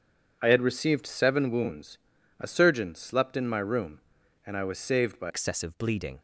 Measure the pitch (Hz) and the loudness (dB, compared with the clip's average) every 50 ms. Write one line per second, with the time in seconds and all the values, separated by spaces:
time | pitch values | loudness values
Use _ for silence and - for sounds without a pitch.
0 | _ _ _ _ _ _ _ _ - 117 123 123 123 123 - - - 160 156 135 | _ _ _ _ _ _ _ _ 6 6 6 6 6 0 -2 0 0 0 0 0
1 | - - - - 127 131 131 147 139 127 117 120 117 95 78 76 - - - _ | -2 -10 -2 2 2 2 4 2 0 0 0 0 0 -2 -4 -8 -16 -20 -20 _
2 | _ _ _ _ _ _ _ _ - - - - 175 175 147 120 104 87 80 - | _ _ _ _ _ _ _ _ -10 -6 4 6 6 6 6 2 -4 -6 -8 -12
3 | - - - 127 131 - - 135 127 120 113 104 101 101 120 123 98 78 71 - | -14 -2 0 0 0 0 -2 -4 -2 -2 -2 -2 -2 0 0 -2 -2 -4 -10 -16
4 | _ _ _ _ _ _ _ _ _ 104 101 98 98 95 92 - - - 135 127 | _ _ _ _ _ _ _ _ _ -8 -4 -4 -4 -4 -4 -6 -4 0 2 2
5 | 123 110 - - 92 85 - - - - - - - 82 - _ 113 113 113 101 | 2 0 -2 -8 -10 -8 -6 -4 -4 -4 -4 -4 -8 -8 -6 _ -2 -2 -2 -2
6 | 82 69 65 69 | -4 -6 -8 -10